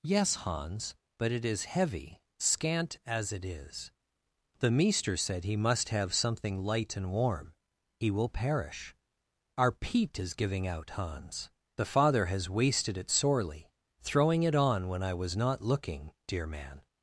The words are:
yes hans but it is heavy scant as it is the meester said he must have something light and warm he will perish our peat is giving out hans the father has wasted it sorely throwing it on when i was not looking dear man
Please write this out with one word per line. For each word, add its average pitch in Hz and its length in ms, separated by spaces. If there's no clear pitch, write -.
yes 196 320
hans 85 600
but 117 140
it 120 140
is 110 200
heavy 98 560
scant 165 640
as 113 260
it 92 140
is 73 460
the 120 120
meester 143 440
said 90 280
he 104 120
must 113 340
have 101 240
something 104 500
light 107 340
and 92 140
warm 95 420
he 110 120
will 110 180
perish 120 680
our 127 160
peat - 460
is 92 160
giving 95 320
out 82 240
hans 78 600
the 120 80
father 135 420
has 92 220
wasted 113 480
it 90 140
sorely 98 600
throwing 160 420
it 160 120
on 123 320
when 92 160
i 92 100
was 87 220
not 123 260
looking 85 520
dear 85 200
man 71 340